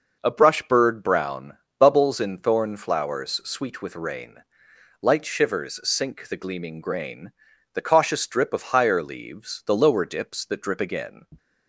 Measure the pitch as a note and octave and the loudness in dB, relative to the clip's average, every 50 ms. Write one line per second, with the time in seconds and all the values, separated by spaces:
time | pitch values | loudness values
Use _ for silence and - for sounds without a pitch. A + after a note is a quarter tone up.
0 | _ _ _ _ - B2 B2 - D3+ D#3 D#3 - - _ B2+ A#2+ A#2+ A#2 A#2 A2 | _ _ _ _ -4 -4 4 6 6 6 6 2 -2 _ 2 4 4 2 0 -2
1 | F#2+ G2+ F#2 E2 D2 C#2+ C#2 C2 C2+ D2 - _ _ _ _ _ C3+ C#3+ C#3+ D3 | 0 2 2 2 0 -2 -8 -10 -12 -16 -20 _ _ _ _ _ 6 8 8 6
2 | C#3+ C#3 B2+ - A2 G2 F#2+ F2+ - A#2 A2+ A2+ A2 G#2+ G#2 G2+ - - F2 D#2 | 2 2 0 -2 -4 -4 -4 -2 0 2 2 2 0 -2 -6 -10 -4 -2 -2 -2
3 | D2 D2 C#2+ C2+ C2+ - - - _ - - - C#3 A#2+ - - - F2+ - E2+ | 0 -4 -6 -6 -6 -6 -8 -8 _ -10 -8 -8 -8 -10 -8 -8 -10 -10 -8 -6
4 | - D#3 C#3 B2+ B2 A#2 G#2+ - _ _ _ _ _ _ - _ _ _ _ _ | -8 -6 -8 -8 -12 -16 -20 -20 _ _ _ _ _ _ -20 _ _ _ _ _
5 | - A#2 C#3+ D#3+ - - - - D3+ - G#2 E2+ C#2+ C2 - - - - - - | 2 2 2 2 0 -8 0 0 0 0 0 -6 -6 -8 -12 -8 -4 -4 -2 -2
6 | C3+ C3+ - - - - - E2+ - F#2 F#2 F2+ E2+ E2 D#2+ D#2+ D#2+ F#2 F#2+ F2+ | -4 -6 -8 -16 -10 -10 -10 -8 -8 -8 -8 -6 -8 -10 -12 -10 -8 -6 -6 -6
7 | D2+ C2 A#1+ B1+ D#2+ G#2 _ _ _ _ _ _ _ _ _ - - - D#3+ D#3+ | -6 -8 -12 -14 -18 -20 _ _ _ _ _ _ _ _ _ -8 0 4 4 4
8 | D3 - D#3 C#3 - - - A#2 C3+ - - G2+ - - - B2+ B2 A2+ F#2+ F2 | 4 4 -2 -4 -4 -2 0 -2 0 0 -2 -8 -6 0 2 2 4 4 2 0
9 | D2+ C#2 C2+ B1 A#1 A1+ D2 G2+ - - - - _ - G#2 G#2 C3+ D#3 B2 G2+ | -2 -6 -12 -12 -12 -14 -16 -16 -14 -14 -14 -8 _ -2 2 4 4 4 4 2
10 | E2+ - - D#2+ F#2+ _ - - - _ G#2 - - G2 F#2+ - G#2 F2+ F#2+ D#2 | -2 -2 -4 -8 -8 _ -8 -10 -6 _ -8 -6 -4 -6 -4 -4 -4 -4 -4 -8
11 | A#1+ G#1+ G#1 G#1+ - _ - _ _ _ _ _ _ | -8 -10 -14 -20 -20 _ -20 _ _ _ _ _ _